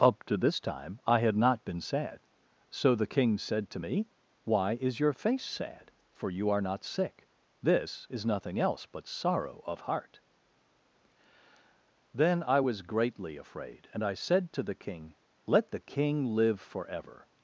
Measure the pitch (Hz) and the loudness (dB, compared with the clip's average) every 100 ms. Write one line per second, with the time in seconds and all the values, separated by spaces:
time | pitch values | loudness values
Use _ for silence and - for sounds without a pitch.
0 | 123 110 - 101 117 - - 67 73 107 | 6 4 -2 2 2 2 -4 -6 -8 -4
1 | - 117 117 104 120 120 - 87 - 139 | 2 4 4 4 4 2 -4 -6 -4 -4
2 | 127 107 _ _ _ _ _ - 135 117 | -4 -10 _ _ _ _ _ 0 2 4
3 | 107 - 120 104 - 110 101 - 85 151 | 2 2 2 2 0 -4 -2 -8 -4 -4
4 | 220 _ _ _ - 104 95 120 131 120 | -4 _ _ _ 0 2 2 0 -2 2
5 | 147 139 214 262 - - - 113 - _ | 0 2 -2 -2 -4 -8 -8 -10 -20 _
6 | _ _ 101 90 104 101 95 98 - - | _ _ -4 0 2 2 0 -4 -6 -4
7 | 185 _ _ _ _ _ 135 156 78 - | -4 _ _ _ _ _ 2 2 0 -12
8 | - 120 110 101 95 95 175 76 - 80 | -10 -4 -2 -2 -2 -2 -2 -2 -10 -14
9 | - - 175 165 71 - - 85 - 151 | -12 -4 -2 0 -4 -8 -10 -8 -4 -6
10 | - - _ _ _ _ _ _ _ _ | -6 -20 _ _ _ _ _ _ _ _
11 | _ _ _ _ _ - _ _ _ _ | _ _ _ _ _ -20 _ _ _ _
12 | _ 113 160 175 127 139 135 107 90 107 | _ 2 2 2 2 2 2 -2 -2 0
13 | 120 113 87 73 - 78 65 58 - 113 | 0 -2 -10 -10 -14 -12 -12 -14 -10 -4
14 | 104 95 - 185 175 - 101 98 - 85 | -4 -4 0 0 0 -6 -6 -6 -8 -10
15 | 80 - _ _ - 165 220 92 - 139 | -14 -20 _ _ 2 2 2 -10 -6 -2
16 | 147 151 127 110 113 101 - 98 87 87 | 0 0 0 2 2 2 -6 -10 -8 -10
17 | - 62 - _ | -10 -20 -20 _